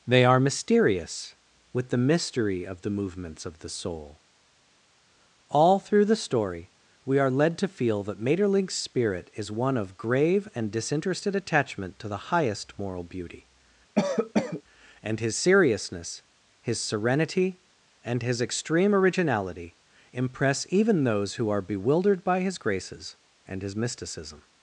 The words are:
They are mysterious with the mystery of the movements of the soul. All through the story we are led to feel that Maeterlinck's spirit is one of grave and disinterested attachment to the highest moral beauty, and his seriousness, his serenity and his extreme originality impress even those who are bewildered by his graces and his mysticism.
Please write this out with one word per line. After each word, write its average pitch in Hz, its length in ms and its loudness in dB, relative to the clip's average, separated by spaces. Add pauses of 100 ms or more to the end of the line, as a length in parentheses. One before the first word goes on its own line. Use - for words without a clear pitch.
They 123 180 8
are 127 140 8
mysterious 135 960 0 (380)
with 123 160 -2
the 131 80 2
mystery 120 680 0
of 92 160 -12
the 107 80 -4
movements 90 560 -6
of 82 140 -12
the 85 100 -14
soul. 78 500 -10 (1300)
All 170 300 6
through 208 280 2
the 151 100 4
story 95 560 -4 (340)
we 135 140 2
are 135 100 4
led 151 300 2
to 196 80 -2
feel 110 360 0
that 98 200 -8
Maeterlinck's 196 520 0
spirit 101 600 -2
is 101 160 -8
one 127 260 0
of 95 200 -6
grave 165 580 0
and 110 160 -4
disinterested 160 640 -4
attachment 135 640 -2
to - 80 -10
the 101 240 -8
highest 143 480 -2
moral 92 240 -6
beauty, 87 440 -14 (1600)
and 107 160 -4
his 110 180 -2
seriousness, 135 880 0 (400)
his 117 160 -2
serenity 151 800 0 (440)
and 120 200 -2
his 120 180 -2
extreme 175 540 0
originality 113 800 0 (380)
impress 131 580 0
even 202 320 4
those 104 320 0
who 110 160 0
are 104 100 2
bewildered 147 640 0
by 185 180 0
his 185 160 -4
graces 92 640 -6 (280)
and 95 180 -8
his 98 120 -6
mysticism. 85 680 -8 (200)